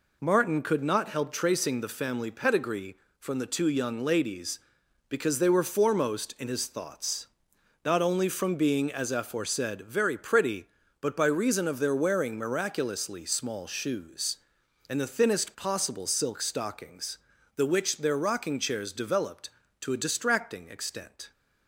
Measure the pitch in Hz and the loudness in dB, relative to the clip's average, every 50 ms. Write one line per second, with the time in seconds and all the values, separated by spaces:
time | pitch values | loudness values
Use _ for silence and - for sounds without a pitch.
0 | _ _ _ _ 139 160 190 226 233 185 156 151 - - 160 147 135 151 180 220 | _ _ _ _ 2 4 4 4 4 4 0 0 2 2 0 2 2 2 2 2
1 | 190 - - 156 147 139 - - - 175 185 175 - - 131 120 113 107 - - | 2 0 -2 -2 -2 -2 -2 0 2 2 2 2 2 0 0 -2 -4 -6 -4 -4
2 | 139 131 127 120 117 113 107 - - 262 233 175 127 120 110 101 95 95 95 _ | -4 -2 -2 -2 -4 -4 -6 0 2 4 4 4 2 0 -4 -4 -6 -10 -14 _
3 | _ _ _ _ - - 135 131 123 - - - 170 156 143 131 123 120 113 113 | _ _ _ _ -8 -4 -4 -4 -2 -2 0 2 2 2 2 2 0 0 -2 -2
4 | 127 147 170 170 143 110 98 87 90 - - - _ _ _ _ _ _ _ _ | 0 2 2 2 2 0 -4 -6 -8 -8 -10 -10 _ _ _ _ _ _ _ _
5 | _ _ 139 139 - 160 143 127 175 180 180 180 170 - - 208 208 226 220 190 | _ _ -8 -2 0 0 2 4 4 6 6 4 2 2 2 4 4 6 6 4
6 | 143 117 107 107 - - - - 127 120 123 113 - - - 107 87 73 - _ | 2 0 0 -4 -6 -8 -8 -8 -6 -4 -2 -4 -4 -4 -6 -10 -10 -10 -10 _
7 | - - - - - _ _ _ _ _ _ _ _ _ _ _ _ 151 170 175 | -6 -4 -4 -6 -8 _ _ _ _ _ _ _ _ _ _ _ _ 2 2 4
8 | 170 175 180 185 190 185 - - 190 185 180 139 156 147 143 139 139 147 127 135 | 4 2 4 2 2 0 0 0 0 0 2 2 2 4 4 2 0 -2 -2 -4
9 | 131 120 131 120 113 - - 113 104 - - - 127 113 104 98 95 107 127 196 | -4 -2 -2 -2 -4 -4 -6 -6 -4 -2 -2 -2 -2 -2 -4 -8 -10 -4 -2 0
10 | 214 190 131 104 - - - 233 185 123 107 92 - _ _ _ _ _ _ _ | 0 0 -2 -4 -2 4 6 6 6 6 0 -2 -8 _ _ _ _ _ _ _
11 | - 147 - - 156 151 147 165 220 254 220 196 180 160 143 123 143 143 139 135 | -4 -4 2 4 4 4 4 4 4 2 2 2 0 0 0 0 2 2 2 2
12 | 151 185 196 190 147 120 110 110 113 113 123 156 190 202 - - 135 117 101 92 | 2 2 2 0 0 -2 -4 -4 -4 -2 -2 -2 -2 -2 -2 -2 -2 -2 -2 -4
13 | - - 101 90 80 - - - - 120 110 101 90 90 - - - 143 127 104 | -6 -6 -8 -8 -4 -2 -2 -2 -2 -4 -6 -6 -8 -8 -8 -4 -2 -2 -4 -4
14 | 85 80 - - - - - _ _ _ _ _ _ _ _ _ _ - 131 143 | -6 -12 -8 -4 -4 -4 -4 _ _ _ _ _ _ _ _ _ _ -6 -4 -4
15 | 139 127 - - 233 233 214 170 - - - - - 190 196 190 - - 120 101 | -4 -4 2 2 4 4 4 0 -2 -4 -8 -6 -4 -4 -2 -2 -2 -4 -4 -6
16 | 92 - - - 151 127 104 - - - - 131 113 107 - - - 80 90 92 | -4 -2 0 0 0 -2 -2 -4 -6 -4 -4 -4 -4 -4 -6 -8 -16 -18 -12 -10
17 | - - - - _ _ _ _ _ _ _ - 139 139 170 196 190 - - - | -10 -10 -10 -12 _ _ _ _ _ _ _ 0 2 4 4 2 2 0 -4 0
18 | 151 151 147 143 156 196 233 240 - 165 143 131 - - 123 104 101 98 90 - | 0 0 0 2 0 0 -2 -2 -2 -4 -2 -2 -2 -2 -2 -2 -4 -6 -6 -6
19 | 117 107 180 196 156 95 85 - - - _ _ _ _ _ _ - 135 127 123 | -2 0 0 0 0 -2 -8 -14 -18 -18 _ _ _ _ _ _ -4 -4 -2 -2
20 | 143 156 - - - 240 233 214 - - - 90 85 80 - - - - - 104 | 0 -2 -2 -2 2 2 2 2 0 -6 -12 -12 -12 -14 -12 -8 -8 -8 -8 -10
21 | 82 - _ - - - _ _ _ _ _ _ _ | -14 -14 _ -18 -18 -18 _ _ _ _ _ _ _